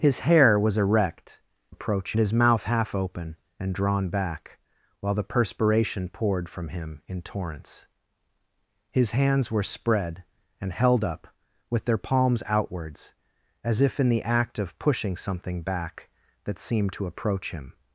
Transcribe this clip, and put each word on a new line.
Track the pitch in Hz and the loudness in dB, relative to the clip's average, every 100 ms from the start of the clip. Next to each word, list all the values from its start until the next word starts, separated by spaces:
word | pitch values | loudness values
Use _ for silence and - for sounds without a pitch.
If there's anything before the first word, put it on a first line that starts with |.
| 147 | 4
His | 131 | 2
hair | - 170 127 104 | 4 6 8 6
was | 107 104 | 4 2
erect, | 98 110 92 - - - _ _ _ | 4 4 2 -2 -20 -20 _ _ _
approach | - - 101 - 110 | -10 -4 -2 -2 0
his | 104 | 2
mouth | 117 120 113 | 4 4 2
half | - 117 113 | 0 -2 0
open, | 98 95 - 82 80 _ _ | -2 -4 -4 -8 -10 _ _
and | 95 | -4
drawn | 92 98 101 95 | 0 0 0 0
back; | 98 92 80 - - _ _ _ _ | -2 -2 -6 -12 -20 _ _ _ _
while | 101 | -2
the | 101 | -2
perspiration | 98 123 113 - 107 110 113 101 92 | 0 0 0 0 2 2 0 -2 -6
poured | - 107 92 85 | -2 -2 0 -4
from | - 82 | -8 -6
him | 85 80 78 - | -6 -6 -10 -8
in | 92 | -8
torrents. | - 101 87 76 - - - _ _ _ _ _ _ _ _ _ _ | -6 -6 -6 -8 -12 -14 -18 _ _ _ _ _ _ _ _ _ _
His | 127 120 | 0 2
hands | 123 139 139 123 | 2 2 2 0
were | 110 | -2
spread, | 98 - - 107 87 85 - _ _ _ | -2 -4 0 0 0 -8 -16 _ _ _
and | 98 | -8
held | 87 127 123 | 2 4 4
up, | 98 80 - _ _ _ _ | 0 -6 -12 _ _ _ _
with | 117 | -2
their | - 110 | 0 -2
palms | - 131 127 120 - | 0 2 2 0 0
outwards, | 107 - 90 80 76 - _ _ _ _ _ | -2 -2 -6 -8 -12 -16 _ _ _ _ _
as | 117 113 | 0 2
if | 135 - | 2 2
in | 127 | 2
the | 117 | 2
act | 110 120 117 - | 0 0 0 -4
of | 95 - | -6 -2
pushing | - 127 101 90 | -2 0 -4 -4
something | - 90 - 90 | -4 -6 -4 -4
back | 82 90 82 - - _ _ _ | -4 -4 -6 -12 -20 _ _ _
that | - 98 | -8 -4
seemed | - 113 101 | -2 0 -2
to | - 92 | -4 -8
approach | - 107 98 - | -4 -4 -4 -4
him. | 82 65 - _ | -10 -12 -18 _